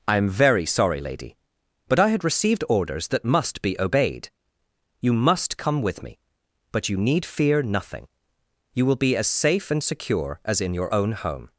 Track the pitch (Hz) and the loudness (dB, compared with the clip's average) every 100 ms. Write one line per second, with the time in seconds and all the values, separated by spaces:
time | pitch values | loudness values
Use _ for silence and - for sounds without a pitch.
0 | - 104 101 95 139 110 82 - 98 73 | 2 2 2 4 4 4 0 2 2 0
1 | 69 65 58 _ _ _ _ _ _ 131 | -6 -10 -12 _ _ _ _ _ _ 2
2 | 214 220 165 - 214 220 - 107 82 78 | 4 2 0 0 0 0 2 0 0 -6
3 | - 131 113 160 - - 101 92 92 135 | -4 -2 2 0 0 -4 -4 -2 0 2
4 | 110 62 - _ _ _ _ _ _ _ | 0 -4 -14 _ _ _ _ _ _ _
5 | 123 117 135 180 - - 151 147 104 - | 0 4 2 2 -2 -4 -2 0 -2 -4
6 | 60 - _ _ _ _ _ - - 95 | -14 -16 _ _ _ _ _ -4 -2 0
7 | 110 160 - - 147 147 123 98 - 57 | 2 0 -2 -2 2 2 0 -4 -4 -16
8 | 57 _ _ _ _ _ _ 123 127 131 | -16 _ _ _ _ _ _ 0 2 2
9 | 131 107 110 - 151 190 - 151 - 151 | 2 2 0 0 2 0 0 -2 -2 -6
10 | - 98 71 73 - 104 92 90 90 104 | -2 -2 -2 -6 -4 -2 -2 -2 0 0
11 | 101 107 87 67 57 | 0 -2 -4 -6 -12